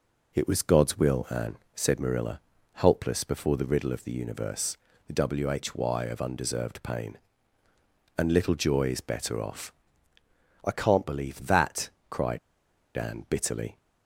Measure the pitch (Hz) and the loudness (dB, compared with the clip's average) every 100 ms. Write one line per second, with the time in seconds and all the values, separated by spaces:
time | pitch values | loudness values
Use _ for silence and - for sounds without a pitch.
0 | _ _ _ - - - - 80 71 - | _ _ _ -2 0 -2 6 6 6 4
1 | 73 65 - 60 57 - _ - - 67 | 2 2 -2 -6 -6 -10 _ -4 0 0
2 | 64 62 57 - _ _ _ - 90 - | 0 -2 -4 -8 _ _ _ 4 6 6
3 | - 60 - 69 76 69 65 71 67 62 | 0 -4 -4 -2 0 0 2 0 0 -6
4 | - 62 58 55 53 50 - - _ _ | -6 -6 -6 -6 -6 -4 -6 -8 _ _
5 | - 76 69 71 69 71 - - 60 60 | -4 -2 0 0 -2 -2 -6 -4 -2 -2
6 | 58 58 64 64 64 60 58 - - 58 | -4 -6 -6 -4 -4 -4 -6 -8 -6 -6
7 | 55 - _ _ _ _ _ _ _ _ | -6 -12 _ _ _ _ _ _ _ _
8 | _ - 82 85 90 78 78 69 65 64 | _ 0 4 4 4 0 2 2 2 -2
9 | - 57 - 57 52 - - _ _ _ | -6 -6 -4 -4 -6 -8 -16 _ _ _
10 | _ _ _ _ _ _ - - - 95 | _ _ _ _ _ _ -6 0 4 4
11 | - 71 67 - 65 92 76 - - _ | 4 -4 -6 -8 2 4 4 -2 -8 _
12 | _ - 64 58 _ _ _ _ _ 64 | _ -4 -2 -2 _ _ _ _ _ -6
13 | 55 55 - 71 - 57 55 - _ _ | -6 -8 -4 -2 -2 -4 -6 -10 _ _